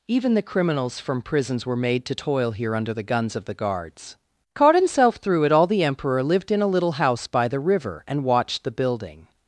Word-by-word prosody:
Even 250 Hz, +1 st, +1 dB
the 210 Hz, -, +3 dB
criminals 155 Hz, -12 st, -2 dB
from 135 Hz, -3 st, -4 dB
prisons 130 Hz, -2 st, -2 dB
were 125 Hz, -1 st, -3 dB
made 125 Hz, 0 st, -1 dB
to 135 Hz, -, -5 dB
toil 135 Hz, -4 st, -2 dB
here 110 Hz, +1 st, -4 dB
under 110 Hz, 0 st, -3 dB
the 110 Hz, 0 st, -7 dB
guns 115 Hz, 0 st, -2 dB
of 105 Hz, -, -6 dB
the 105 Hz, -, -9 dB
guards; 95 Hz, -7 st, -7 dB, 0.4 s
caught 295 Hz, +3 st, +7 dB
himself 285 Hz, -, +4 dB
through 175 Hz, -6 st, 0 dB
it 150 Hz, -, +3 dB
all 160 Hz, +3 st, +7 dB
the 195 Hz, -4 st, +1 dB
emperor 135 Hz, -2 st, -1 dB
lived 180 Hz, +8 st, 0 dB
in 205 Hz, -1 st, +2 dB
a -, -, +3 dB
little 180 Hz, -3 st, +1 dB
house 125 Hz, -4 st, 0 dB
by 120 Hz, -2 st, +1 dB
the 140 Hz, +1 st, -3 dB
river 195 Hz, +4 st, -1 dB
and 140 Hz, 0 st, -4 dB
watched 125 Hz, -2 st, 0 dB
the 135 Hz, -, -4 dB
building. 110 Hz, -, -5 dB
135 Hz, 220 wpm, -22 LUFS, 120-175 Hz, 0.4 s, caught